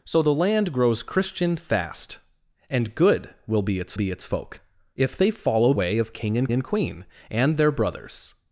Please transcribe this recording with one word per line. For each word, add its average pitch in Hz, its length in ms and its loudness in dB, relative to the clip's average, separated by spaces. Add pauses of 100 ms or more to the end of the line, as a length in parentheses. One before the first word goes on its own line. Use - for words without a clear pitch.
So 165 160 2
the 147 120 2
land 190 400 0
grows 123 300 2
Christian 175 520 -2
fast, - 640 -6 (500)
and 120 260 -2
good - 380 2 (140)
will 107 140 2
be 98 180 0
its 87 140 -6
be 101 180 -2
its - 140 -8
folk - 380 -6 (340)
if 135 220 0
they 196 140 4
follow 120 420 2
way 101 260 0
of 110 140 -2
king 107 240 -2
and 127 140 0
and 127 120 0
queen 92 420 -4 (260)
and 139 260 2
their 151 140 4
brothers. - 640 -6 (160)